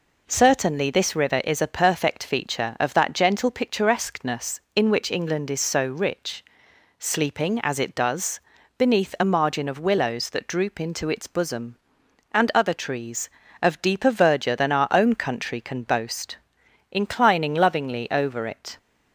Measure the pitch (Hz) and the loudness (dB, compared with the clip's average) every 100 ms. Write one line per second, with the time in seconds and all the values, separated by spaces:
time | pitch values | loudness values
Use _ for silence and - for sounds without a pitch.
0 | _ _ _ - 254 262 170 143 139 180 | _ _ _ 6 6 6 0 0 0 0
1 | 190 156 139 135 - 156 156 - 180 170 | 0 0 0 0 -2 -2 -2 2 2 4
2 | 160 - - 135 - - 113 113 135 165 | -2 -2 -4 -4 -4 -4 -6 -2 2 2
3 | 151 151 180 202 247 - - - 208 233 | 2 2 0 2 -2 -4 -8 0 0 0
4 | - - 127 120 - - _ - 214 214 | -4 -8 -8 -6 -8 -10 _ 0 2 0
5 | - 175 165 156 143 139 - 147 131 135 | -2 -4 -2 -4 -4 -4 -2 0 -2 -2
6 | 185 - - - _ _ _ _ _ _ | -4 -4 -12 -12 _ _ _ _ _ _
7 | - - 147 - 165 226 147 139 131 - | -6 -2 -2 -2 -2 0 -2 -2 -4 0
8 | 123 151 - - _ _ _ _ 254 220 | -2 -2 -6 -8 _ _ _ _ 2 2
9 | 190 - 190 175 151 151 143 139 170 196 | 0 -2 2 2 2 0 -6 -4 0 2
10 | 120 120 - - - 170 202 - 165 165 | 0 -2 -6 -6 -4 -4 -4 -4 -6 -4
11 | 156 - - - 170 117 120 120 _ _ | -4 -4 -4 -6 -4 -6 -10 -16 _ _
12 | _ _ _ 208 233 - 190 160 - 127 | _ _ _ 2 4 2 2 -2 -6 -8
13 | 117 117 - _ _ - 175 160 190 196 | -8 -10 -10 _ _ 0 0 2 0 2
14 | 262 226 170 147 123 120 139 143 139 180 | 2 4 4 4 0 0 2 2 4 4
15 | 226 226 - 123 - 120 - 131 117 117 | 4 2 -4 -6 -6 -8 -6 -10 0 -2
16 | 117 - - - _ _ _ _ _ 190 | 0 -8 -10 -16 _ _ _ _ _ -4
17 | 202 - 233 175 151 156 185 165 135 120 | -4 4 4 4 0 2 2 2 -4 -6
18 | 120 143 143 120 113 98 - - _ _ | -2 -2 -2 -4 -8 -10 -14 -16 _ _
19 | _ | _